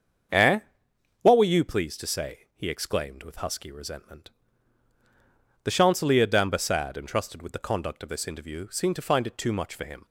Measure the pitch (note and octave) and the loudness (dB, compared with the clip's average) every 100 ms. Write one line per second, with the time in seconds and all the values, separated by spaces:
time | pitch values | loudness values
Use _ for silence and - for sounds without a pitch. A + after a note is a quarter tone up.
0 | _ _ _ F#2 A#2 G#3 _ _ _ _ | _ _ _ 4 4 2 _ _ _ _
1 | _ _ A3 A#3+ G3+ F3 C#3+ G#2+ D#2 - | _ _ 6 8 6 4 2 0 -2 -6
2 | - - C#2 - _ _ E2+ D2+ - F#2+ | -6 -6 -6 -10 _ _ -8 -6 -2 -2
3 | C#2+ C2+ D#2+ - - - D2+ C#2+ D2 D2+ | -4 -12 -16 -10 -8 -8 -12 -14 -12 -12
4 | _ D#2 - _ _ _ _ _ _ _ | _ -20 -20 _ _ _ _ _ _ _
5 | _ _ _ _ _ _ - - F3+ F3+ | _ _ _ _ _ _ -4 4 4 4
6 | D3 C3 G#2+ G#2 G2 F2+ - E2+ C#2 C#2 | 2 4 6 4 2 -2 0 -2 -2 -10
7 | C#2+ A2 - E2 E2 - - G#2 D#2+ - | -4 -4 -4 -14 -12 -12 -4 -2 -2 -8
8 | D2+ D#2 - D#2 D2+ D#2 G2+ - F3+ F3 | -10 -8 -8 -10 -10 -10 -8 -4 -2 -4
9 | - C#3+ A#2 - A#2+ G2+ D#2+ - C#2 C2+ | 0 0 0 -4 -4 -2 -4 -10 -12 -12
10 | - | -16